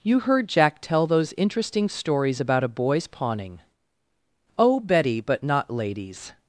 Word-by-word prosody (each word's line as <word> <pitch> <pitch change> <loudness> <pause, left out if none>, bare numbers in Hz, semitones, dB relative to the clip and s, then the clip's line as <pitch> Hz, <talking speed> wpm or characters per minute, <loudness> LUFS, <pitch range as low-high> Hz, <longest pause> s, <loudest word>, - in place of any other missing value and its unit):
You 245 +4 +3
heard 260 -5 +1
Jack 150 -3 +4
tell 160 -1 +1
those 160 -1 +1
interesting 210 +2 -1
stories 140 -8 -2
about 130 -1 +1
a - - +1
boys 130 +7 -1
pawning." 100 -8 -7 1.0
Oh, 250 +4 +5
Betty, 165 - +1
but 115 - -3
not 140 -2 0
ladies 100 -5 -8
150 Hz, 150 wpm, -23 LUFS, 120-195 Hz, 1.0 s, Oh